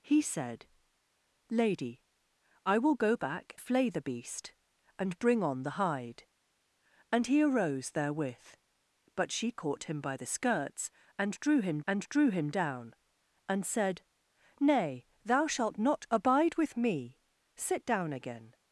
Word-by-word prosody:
He 295 +1 +5
said: 120 - -5 0.9
"Lady, 180 - 0 0.6
I 195 +2 +5
will 300 +6 +4
go 220 -2 +3
back - - -6
flay 255 -1 +2
the 160 -7 -6
beast, 120 -3 -7 0.5
and 190 -2 -3
bring 240 -3 +4
on 135 -5 -1
the 145 +7 -3
hide." 130 -10 -2 0.9
And 235 +1 +4
he 285 +4 +5
arose 170 - +2
therewith, 145 -4 -4 0.6
but - - -1
she 230 +1 -1
caught 145 -10 -5
him 155 -3 -6
by 135 -2 -5
the 125 - -11
skirts 240 - -1 0.3
and 200 0 -1
drew 295 -3 +4
him 160 -6 -2
and 195 0 -1
drew 290 -3 +5
him 160 -6 -1
down, 135 - -3 0.5
and 195 -1 -1
said: 195 -5 0 0.6
"Nay, 235 - +3 0.2
thou 270 +6 +4
shalt 225 -9 -1
not; 285 +7 +1
abide 270 +8 +4
with 310 -6 0
me. 155 - -1 0.3
Sit 365 -3 -2
down 185 - 0
again." 120 -2 -11
195 Hz, 145 wpm, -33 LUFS, -, 0.9 s, He